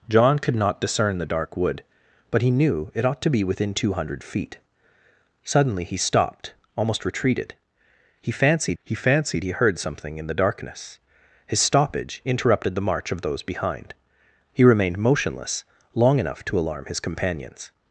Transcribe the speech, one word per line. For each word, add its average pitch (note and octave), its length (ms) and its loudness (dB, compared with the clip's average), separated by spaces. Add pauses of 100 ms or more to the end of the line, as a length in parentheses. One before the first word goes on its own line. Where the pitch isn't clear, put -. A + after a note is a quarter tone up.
John A#2+ 300 6
could C3+ 160 -2
not G2+ 260 0
discern G2 380 0
the E2+ 60 -2
dark D#2+ 300 -4
wood, E2+ 280 0 (480)
but A2+ 100 2
he B2+ 100 4
knew B2 420 0
it A2+ 120 -2
ought C3 160 -2
to E3 80 0
be A2+ 140 2
within G2 300 0
two G2+ 200 0
hundred D2+ 300 -6
feet. - 340 -6 (840)
Suddenly B2 400 0
he F#2 140 -6
stopped; - 560 0 (220)
almost A2+ 300 -2
retreated. B2 480 -2 (640)
He - 120 -6
fancied C#3 500 2
he - 120 -6
fancied C3 500 0
he F#2 80 -4
heard F#2+ 280 0
something D2+ 400 -8
in D#2+ 80 -8
the D#2 80 -4
darkness; - 640 -4 (480)
his - 140 -2
stoppage - 640 0
interrupted A2+ 500 2
the G2 120 -2
march E2+ 240 -2
of F2 100 -4
those C#2+ 220 -4
behind. - 520 -6 (580)
He B2+ 120 6
remained G2 340 6
motionless G#2 680 -2 (300)
long B2+ 240 4
enough D#2 280 -4
to G2 120 0
alarm D#2 280 -4
his - 140 -6
companions. E2 720 -6 (200)